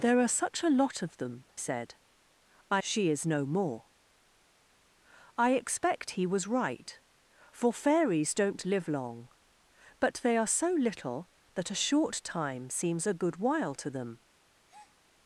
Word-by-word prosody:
"There 245 0 +6
are 245 - +5
such 350 +9 +1
a 340 - +4
lot 275 -7 +3
of 170 - -7
them," 125 0 -9
said. 120 -2 -5 0.7
"I 195 -1 +3
she 200 -5 +1
is 150 -1 0
no 150 -4 0
more." 160 - -2 1.5
I 240 +2 +5
expect 345 +7 0
he 185 -1 -1
was 195 +1 0
right, 250 +3 -2 0.5
for 240 -1 +2
fairies 290 - +3
don't 200 -2 0
live 190 -2 -1
long, 120 -5 -5 0.7
but - - +2
they 235 -1 +4
are 225 -1 +2
so 335 - +3
little 175 - -2 0.3
that 185 0 -4
a - - -5
short 290 - +2
time 135 -6 -5
seems 170 +5 -1
a 210 - +3
good 170 -2 -2
while 255 - 0
to 150 - -7
them. 120 -4 -9
190 Hz, 150 wpm, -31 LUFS, 145-240 Hz, 1.5 s, There